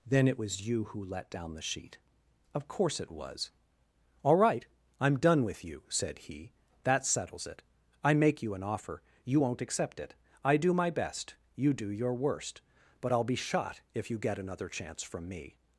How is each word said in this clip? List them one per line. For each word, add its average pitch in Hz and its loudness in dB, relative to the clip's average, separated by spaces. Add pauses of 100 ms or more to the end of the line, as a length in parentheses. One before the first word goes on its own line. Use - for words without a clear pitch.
"Then 135 6
it 127 4
was 98 -6
you 113 0
who 101 -10
let 92 -10
down 85 -8
the 80 -12
sheet?" - -10 (560)
"Of 147 -4
course - 0
it - -8
was." 71 -10 (720)
"All 143 8
right! 196 4 (340)
I'm 139 4
done 160 6
with 98 -4
you," 76 -12
said - -4
he; 76 -14 (320)
"that 131 4
settles - -2
it. - -14 (420)
I 147 6
make 151 4
you 107 -4
an 92 -8
offer. 98 -6 (220)
You 139 4
won't 123 0
accept - -4
it. - -12 (260)
I 143 4
do 175 2
my 175 0
best; - -6 (200)
you 139 2
do 110 -4
your 120 -4
worst; 123 -4 (400)
but 127 -2
I'll 117 2
be 127 0
shot - -4 (120)
if 113 -6
you 117 -4
get 101 -2
another 95 -8
chance 80 -10
from 87 -10
me!" 82 -12 (220)